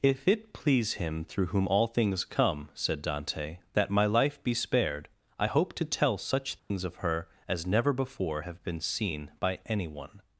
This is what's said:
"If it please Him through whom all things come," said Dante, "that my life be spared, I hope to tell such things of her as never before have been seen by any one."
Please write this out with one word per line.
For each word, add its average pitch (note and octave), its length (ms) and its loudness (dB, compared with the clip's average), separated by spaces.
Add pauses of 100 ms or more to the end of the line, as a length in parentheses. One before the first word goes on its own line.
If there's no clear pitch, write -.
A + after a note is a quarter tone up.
"If C3+ 240 2
it A3 240 0
please B2+ 420 2
Him D#2+ 300 -4
through F2+ 300 -2
whom G2 140 4
all G2+ 180 4
things G#2 400 0
come," D#2+ 480 0
said D2+ 300 -4
Dante, D2+ 560 -4 (140)
"that G2+ 180 2
my G#2 160 4
life B2 340 2
be A#2+ 140 0
spared, D#2 540 -2 (280)
I - 80 2
hope D#3 300 0
to - 100 -2
tell C3+ 320 2
such - 380 -4
things F#2 320 -4
of - 180 -6
her E2 240 0 (220)
as F2 160 -2
never A#2 260 4
before F2 520 -2
have E2+ 220 -10
been E2+ 160 -2
seen D#2 600 -4
by F#2 260 0
any G2+ 220 -2
one." D2 340 -10 (180)